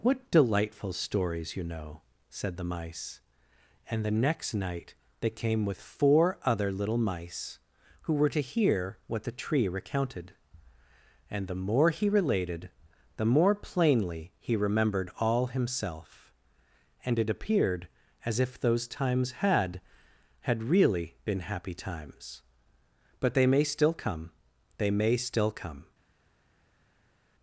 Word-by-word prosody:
"What 255 +1 +1
delightful 105 - +3
stories 85 -3 -2
you 95 - -4
know!" 80 -2 -9 0.3
said 95 -4 -6
the 95 - -6
Mice: 85 -1 -7 0.7
and 110 -1 -2
the 105 - -1
next 125 +9 +1
night 90 -5 -5 0.2
they 115 - +1
came 110 -1 -1
with 100 -2 -3
four 160 +6 +4
other 105 -5 +1
little 100 +4 -1
Mice, 90 -7 -4 0.4
who 160 - -1
were 150 0 +4
to 150 - 0
hear 125 - +1
what 110 -2 -5
the 120 - -3
tree 125 -1 0
recounted; 95 0 -4 1.0
and 100 -2 -4
the 90 - -4
more 110 - +3
he 205 +6 0
related, 90 - 0 0.5
the 110 - 0
more 160 - +6
plainly 115 - +1
he 120 - -1
remembered 105 -3 +1
all 115 +2 +2
himself; 120 -10 -5 0.7
and 120 -2 +1
it 110 -1 +1
appeared 95 - +1 0.4
as 115 0 -1
if 130 0 0
those 120 -1 +2
times 125 0 -1
had 95 - +2 0.6
had 115 -2 0
really 110 - +3
been 95 -3 -1
happy 90 -1 -6
times. 80 -6 -10 0.8
"But - - +1
they 130 -1 +5
may 140 +3 +5
still 150 +2 +3
come 85 - -6 0.5
they 105 -1 +1
may 110 +4 +3
still 115 -3 0
come. 80 -8 -11
110 Hz, 135 wpm, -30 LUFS, 90-130 Hz, 1.0 s, more